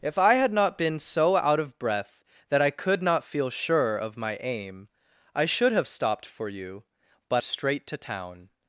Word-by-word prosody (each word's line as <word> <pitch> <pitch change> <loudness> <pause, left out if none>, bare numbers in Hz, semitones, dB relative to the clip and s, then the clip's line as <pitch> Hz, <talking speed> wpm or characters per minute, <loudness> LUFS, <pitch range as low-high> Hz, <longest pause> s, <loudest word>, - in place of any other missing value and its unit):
If 150 +1 -5
I 190 +5 +7
had 260 -1 +3
not 205 -3 +2
been 160 -2 -1
so 160 +4 +4
out 150 -3 +3
of 145 -6 -6
breath 105 -1 -4 0.3
that 140 0 +4
I 145 0 +4
could 190 +5 -1
not 170 -2 +2
feel 140 -3 -3
sure 125 -5 +1
of 110 0 -7
my 110 -2 -4
aim 100 -5 -8 0.4
I 150 - +1
should 245 +9 +3
have 215 - +1
stopped 105 - -1
for 110 - -9
you, 95 +1 -12 0.5
but 120 -1 +1
straight 140 +3 -1
to 150 - -6
town." 90 -7 -10
140 Hz, 195 wpm, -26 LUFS, 105-165 Hz, 0.5 s, I